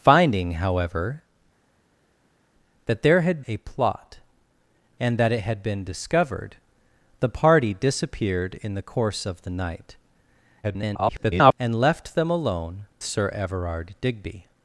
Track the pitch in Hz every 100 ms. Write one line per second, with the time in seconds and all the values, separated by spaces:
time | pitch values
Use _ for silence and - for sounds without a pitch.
0 | - 156 170 101 87 82 95 90 87 82
1 | 92 151 _ _ _ _ _ _ _ _
2 | _ _ _ _ _ _ _ _ - 110
3 | 151 180 165 165 127 107 - - 117 -
4 | - - _ _ _ _ _ _ _ _
5 | 120 117 113 117 101 107 107 98 92 90
6 | - 160 156 90 101 - _ _ _ _
7 | _ _ 123 - 156 160 113 98 131 -
8 | - - 107 90 92 - 107 98 - -
9 | 110 - 104 87 - 90 87 82 - -
10 | _ _ _ _ _ _ 107 95 107 101
11 | - - 110 90 160 - 120 113 135 170
12 | - - 165 170 139 87 82 95 101 _
13 | - - 101 107 95 92 87 82 82 -
14 | 127 113 87 87 _ _